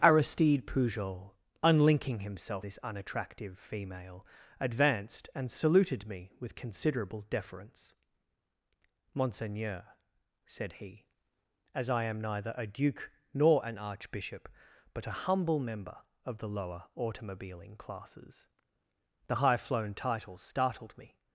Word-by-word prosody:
Aristide 155 -3 +8
Pujol, 100 -7 -2 0.3
unlinking 150 -7 +6
himself 100 0 -5
this 100 -1 -7
unattractive 100 -3 -6
female, 95 -2 -9 0.4
advanced 125 -4 +2
and 130 -2 -4
saluted 160 - +5
me 95 -2 -10
with 120 -2 -8
considerable 110 - -2
deference. - - -7 1.2
"Monseigneur" 110 -6 -2 0.6
said - - -6
he. - - -15 0.7
As 130 0 -1
I 120 -2 +2
am 110 -1 -3
neither 105 +1 -3
a 120 -3 -4
duke 140 +7 -1 0.2
nor 150 -2 +7
an 115 -3 -6
archbishop, 105 -1 -8 0.5
but - - -7
a - - -5
humble 180 -4 +3
member 110 -7 -6 0.2
of 120 -3 -6
the 110 -1 -6
lower 90 -4 -6
automobiling 100 -4 -7
classes, - - -13 0.8
the 125 +1 -1
high 125 -3 +7
flown 110 -3 -2
title 100 -5 -3
startled 120 +2 -2
me. - - -20
110 Hz, 115 wpm, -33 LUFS, 100-130 Hz, 1.2 s, Aristide